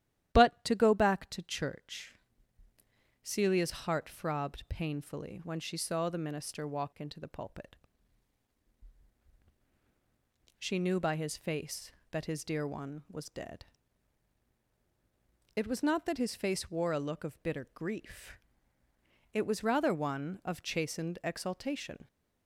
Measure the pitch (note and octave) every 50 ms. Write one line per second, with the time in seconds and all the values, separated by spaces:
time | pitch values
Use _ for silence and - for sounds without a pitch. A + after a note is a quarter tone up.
0 | _ _ _ _ _ _ _ A3+ A#3+ A#3+ - _ _ - A#3 G3 A3+ A3 G#3+ G3
1 | G#3+ G3 G3 - - _ - - E3+ - - - D#3+ C#3 - - _ - - -
2 | - - - - _ _ _ _ _ _ _ - - - _ _ _ _ _ _
3 | _ _ _ _ _ - - G#3+ G3+ F#3+ F#3+ F3+ E3+ E3 - - - - E3 D3
4 | - - - - - E3 D3+ C#3+ C#3+ C#3+ - - - _ - - E3+ D#3 D3 D3
5 | C#3+ - - D3 D#3+ - - F#3 E3 E3+ D#3+ E3 - - - D#3+ - - E3+ E3
6 | E3 F3 E3+ E3+ D#3+ D3+ D3 D3 - - - - D3+ D3 C#3+ C#3+ C#3+ C#3+ _ -
7 | D3 D3 - D#3 D#3 C#3+ - - - - - - - - - - - _ _ _
8 | _ _ _ _ _ _ _ _ _ _ _ _ _ _ _ _ - - - -
9 | - - _ _ _ - _ _ _ - _ _ _ _ _ _ _ _ _ _
10 | _ _ _ _ _ _ _ _ _ - _ _ - - G3+ F3+ F3+ F3+ F#3 F#3
11 | F3 D#3+ D#3 D#3 D#3+ D3+ - - - - D#3 D3+ - D3 - - - - - -
12 | _ _ - D#3 - - D#3+ D3+ - - D#3+ D3+ D3 C#3+ C#3 C#3+ C#3 C#3 D3 D3+
13 | D3 - F#3 D3+ D3 - _ - - - - - - - _ _ _ _ _ _
14 | _ _ _ _ _ _ _ _ _ _ _ _ _ _ _ _ _ _ _ _
15 | _ _ _ _ _ _ _ _ _ _ _ A3 G#3+ A3 B3+ - - D4 D#4 E4+
16 | - - E4 B3 B3 G#3+ - - - G3 F#3+ - - - E3+ E3 E3+ E3+ D#3 D3
17 | C#3+ D3 D#3 - - D#3 - _ _ E3 D3 D3 B2+ - _ - D#3 F3+ A3 F#3+
18 | - - - - - - - - _ _ _ _ _ _ _ _ _ _ _ _
19 | _ _ _ _ _ _ - G#3+ - - G#3+ - - A3 A#3+ D4 D4+ D4 F#3+ D3
20 | D3+ C#3+ C3+ C#3 C#3+ D#3+ F#3 - _ - F3 - - - - E3+ D#3+ D3 - -
21 | D#3+ E3 F3 - - E3 E3+ - - F#3 F3+ _ - C4+ D4 - - - - -
22 | - - _ _ _ _ _ _ _